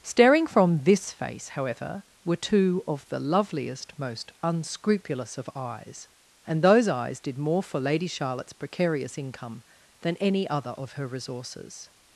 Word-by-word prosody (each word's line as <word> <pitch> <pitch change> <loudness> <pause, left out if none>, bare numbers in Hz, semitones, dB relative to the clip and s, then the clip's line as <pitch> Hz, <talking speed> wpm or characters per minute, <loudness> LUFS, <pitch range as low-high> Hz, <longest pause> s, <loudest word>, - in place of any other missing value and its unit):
Staring 280 +7 +7
from 180 - +5
this 190 +7 +4
face, - - -9
however, 135 +7 -6 0.2
were 170 -1 +1
two 190 -1 +2
of 145 -3 -5
the - - -4
loveliest, 155 -4 -1
most 125 -5 -7
unscrupulous 165 - -2
of 130 - -8
eyes, 120 -5 -10 0.4
and 160 0 -1
those 210 +5 +8
eyes 130 -6 -2
did 140 -3 -8
more 155 +6 +1
for 175 -5 -5
Lady 155 +6 0
Charlotte's 130 -6 -5
precarious 150 -1 -3
income 125 -5 -10 0.4
than 170 +1 -2
any 195 0 +1
other 145 -4 -3
of 135 0 -11
her 140 -1 -6
resources. 125 -1 -10
150 Hz, 150 wpm, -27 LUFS, 130-185 Hz, 0.4 s, those